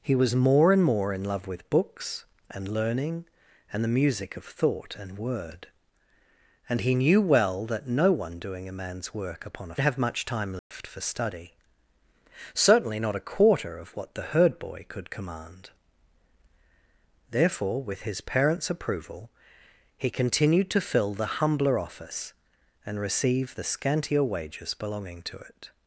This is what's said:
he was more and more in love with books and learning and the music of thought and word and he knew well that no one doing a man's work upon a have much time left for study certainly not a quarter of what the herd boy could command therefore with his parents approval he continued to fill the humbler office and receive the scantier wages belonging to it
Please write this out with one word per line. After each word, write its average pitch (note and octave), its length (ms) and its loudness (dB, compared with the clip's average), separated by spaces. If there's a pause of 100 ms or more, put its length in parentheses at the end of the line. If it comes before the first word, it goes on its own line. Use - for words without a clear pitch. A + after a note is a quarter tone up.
he C3+ 140 2
was B2 200 4
more C3+ 380 6
and G3 100 6
more G#2 300 2
in F#2+ 100 -4
love G2+ 220 -4
with F#2 240 -10
books - 560 -2 (240)
and G2 180 -8
learning B2 580 -2 (460)
and G#2 100 -2
the A#2 200 2
music A2 340 -2
of - 80 -12
thought - 520 -2
and G2 240 -12
word G2+ 480 -8 (1000)
and A#2+ 140 -2
he B2+ 140 2
knew D3 260 4
well A2 460 2
that A2+ 200 -6
no C#3+ 240 4
one F2 280 -2
doing F#2 280 -8
a F#2 80 -10
man's F#2 380 -8
work F#2 320 -8
upon - 240 -12
a E2 120 -6
have C3+ 160 0
much A#2+ 300 -2
time G#2 260 -4
left - 340 -12
for - 140 -14
study F2+ 540 -6 (960)
certainly D#3 460 4
not G#2+ 160 -2
a G2 120 -6
quarter D3+ 520 4
of - 180 -12
what - 160 -8
the - 200 -8
herd D#3+ 260 4
boy F2 300 -10
could F#2 220 -10
command F2+ 600 -10 (1600)
therefore A#2+ 500 2
with G2+ 200 -6
his G#2 200 -6
parents D3+ 480 0
approval F#2+ 600 -6 (680)
he B2+ 140 -2
continued D#3 600 4
to G3 100 2
fill G#2 340 0
the G#2 240 -4
humbler C#3+ 400 2
office - 540 -10 (520)
and G#2 140 -6
receive B2+ 560 0
the F2+ 80 -8
scantier D3 640 0
wages E2+ 500 -6
belonging G2+ 480 -8
to - 140 -10
it - 340 -18 (160)